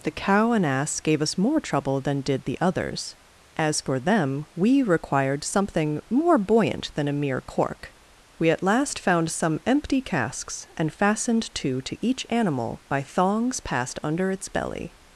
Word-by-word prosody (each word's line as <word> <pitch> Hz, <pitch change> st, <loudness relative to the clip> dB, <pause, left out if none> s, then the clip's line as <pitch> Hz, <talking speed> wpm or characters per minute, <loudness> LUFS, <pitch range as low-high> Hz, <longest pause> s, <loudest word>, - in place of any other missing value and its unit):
The 155 Hz, -, -2 dB
cow 205 Hz, +8 st, +3 dB
and 215 Hz, -6 st, +3 dB
ass 135 Hz, +1 st, 0 dB
gave 155 Hz, -1 st, +1 dB
us 155 Hz, +4 st, 0 dB
more 255 Hz, +12 st, +3 dB
trouble 135 Hz, -, -1 dB
than 140 Hz, 0 st, -2 dB
did 135 Hz, -1 st, -2 dB
the -, -, -4 dB
others, 180 Hz, +1 st, -2 dB, 0.4 s
as 155 Hz, -1 st, +1 dB
for 135 Hz, -3 st, -2 dB
them 145 Hz, -, +1 dB
we 235 Hz, +11 st, +5 dB
required 140 Hz, -, +1 dB
something 165 Hz, -7 st, 0 dB
more 310 Hz, +8 st, +5 dB
buoyant 215 Hz, 0 st, +2 dB
than 150 Hz, -2 st, -1 dB
a 145 Hz, -, -1 dB
mere 145 Hz, -2 st, -2 dB
cork; -, -, -4 dB, 0.5 s
we 165 Hz, -, +4 dB
at 160 Hz, -, +1 dB
last 240 Hz, +10 st, +2 dB
found 170 Hz, -5 st, +2 dB
some 160 Hz, -1 st, 0 dB
empty 280 Hz, +2 st, +2 dB
casks -, -, -4 dB
and 160 Hz, -2 st, -1 dB
fastened 220 Hz, +5 st, +1 dB
two 130 Hz, -4 st, -2 dB
to 125 Hz, -, -8 dB
each 255 Hz, +4 st, -1 dB
animal 165 Hz, -, -1 dB
by 140 Hz, -1 st, -1 dB
thongs 200 Hz, -, 0 dB
passed 125 Hz, +1 st, -4 dB
under 175 Hz, +5 st, -1 dB
its 190 Hz, -, -6 dB
belly. -, -, -6 dB
165 Hz, 170 wpm, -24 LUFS, 145-220 Hz, 0.5 s, we